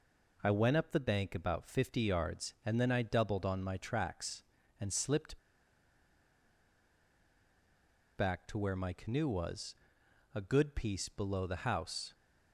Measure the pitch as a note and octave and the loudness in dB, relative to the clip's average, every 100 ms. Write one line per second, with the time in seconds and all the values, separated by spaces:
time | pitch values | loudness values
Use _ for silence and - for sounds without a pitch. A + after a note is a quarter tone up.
0 | _ _ _ _ G2+ G#2 A2+ D3+ - D#3+ | _ _ _ _ 2 4 6 4 2 0
1 | B2+ G2+ F#2+ F2+ F2 E2 - - B2+ B2+ | 2 0 -2 -4 -2 -2 -2 -2 0 0
2 | G#2+ F2+ E2 F2 - - A2 A2+ B2 B2 | 2 2 0 -4 -10 -6 -2 2 2 2
3 | A2 A#2+ G#2 G2+ G2 F#2+ F#2+ F#2+ - A2+ | 2 2 2 2 0 0 -2 -4 -2 -2
4 | E2+ - - - _ _ _ _ G2 - | -2 -4 -10 -10 _ _ _ _ -4 -2
5 | - D3+ - - _ _ _ _ _ _ | 0 0 -2 -20 _ _ _ _ _ _
6 | _ _ _ _ _ _ _ _ _ _ | _ _ _ _ _ _ _ _ _ _
7 | _ _ _ _ _ _ _ _ _ _ | _ _ _ _ _ _ _ _ _ _
8 | _ - G2 F2+ - A2 G2+ F#2+ F#2 F2 | _ 0 0 0 -4 -2 0 0 -2 -4
9 | - C3 D#3 F#2 F2 F#2 - - _ _ | -2 0 0 0 -2 -6 -10 -14 _ _
10 | _ _ _ G#2+ F#2+ C3+ D3+ - A2 F#2+ | _ _ _ -8 2 2 4 0 -2 -4
11 | - - G2+ F#2+ F#2 F2+ B2 F#2+ E2 - | -6 -4 -2 0 -2 -2 -2 -2 -4 -8
12 | - - _ _ _ | -10 -16 _ _ _